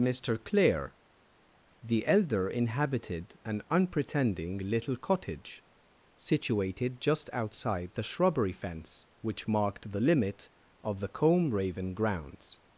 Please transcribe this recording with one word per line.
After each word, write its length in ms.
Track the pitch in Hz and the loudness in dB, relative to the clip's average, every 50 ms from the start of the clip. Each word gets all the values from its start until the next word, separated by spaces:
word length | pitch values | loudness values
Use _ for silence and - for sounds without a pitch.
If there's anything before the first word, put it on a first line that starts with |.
Mister 340 | 123 127 123 - - - 113 | 2 2 0 0 -2 -2 -2
Clare 600 | 110 - - - 202 190 131 87 76 69 - - _ _ _ _ _ _ _ _ _ _ _ _ _ _ _ _ _ - | -2 -2 0 2 4 6 6 4 2 -2 -6 -10 _ _ _ _ _ _ _ _ _ _ _ _ _ _ _ _ _ -2
the 240 | 113 117 110 - | 0 0 0 4
elder 420 | - 170 208 196 147 117 98 92 95 | 4 4 4 4 4 2 0 0 0
inhabited 880 | - 120 120 113 110 131 147 143 135 117 - - 90 82 87 - - - _ | 0 0 0 0 2 0 0 0 0 -4 -2 -4 -4 -6 -6 -8 -16 -10 _
an 160 | 113 107 104 - _ | -4 -4 -4 -2 _
unpretending 880 | 151 180 190 180 - - 139 - - 143 135 113 92 82 82 87 95 98 | 2 2 2 2 0 -2 -2 0 0 2 2 2 0 0 -4 -4 -4 -4
little 380 | 95 98 113 113 - - 131 | -2 0 0 0 0 -2 -4
cottage, 680 | - - - 196 185 - - 80 73 - - - - _ _ _ _ _ _ _ _ _ _ _ | -4 0 0 0 0 0 -8 -8 -8 -10 -16 -16 -16 _ _ _ _ _ _ _ _ _ _ _
situated 840 | - - - 156 143 - - 117 104 95 95 95 - 123 127 127 123 | -10 0 0 0 0 2 0 2 2 2 0 -2 -2 -4 -4 -4 -2
just 300 | - 143 156 156 - - | 0 0 0 0 -2 -6
outside 640 | - 127 113 104 - - - 123 101 90 87 90 - | -4 -4 -4 -2 -4 -4 -2 -2 -2 -2 -4 -4 -6
the 80 | - | -6
shrubbery 500 | 107 - - - 180 185 156 147 110 95 | -6 -6 0 2 2 2 4 2 0 0
fence 540 | 87 - - 92 85 80 82 - - - - _ _ _ | 0 -4 -6 -6 -6 -8 -10 -10 -12 -12 -14 _ _ _
which 260 | - 110 104 - - | -4 -4 -4 -2 -2
marked 460 | - 107 107 104 101 101 - - 107 | 0 2 2 2 0 -2 -4 -10 -6
the 80 | 98 101 | -2 0
limit 500 | 113 147 175 147 104 98 101 - - - _ _ _ _ _ _ | 2 4 4 4 2 0 -2 -8 -16 -20 _ _ _ _ _ _
of 160 | - 110 104 98 | -6 -4 -4 -4
the 100 | 101 - | -4 -6
Combe 440 | - - 151 160 170 180 175 147 | -2 2 4 4 4 4 4 2
Raven 420 | 110 98 98 95 85 95 92 92 92 | 2 2 0 0 -2 -2 -4 -4 0
grounds. 640 | 98 107 107 98 85 76 69 76 - - - - - _ _ _ | 0 0 0 0 -2 -6 -10 -14 -16 -16 -18 -18 -18 _ _ _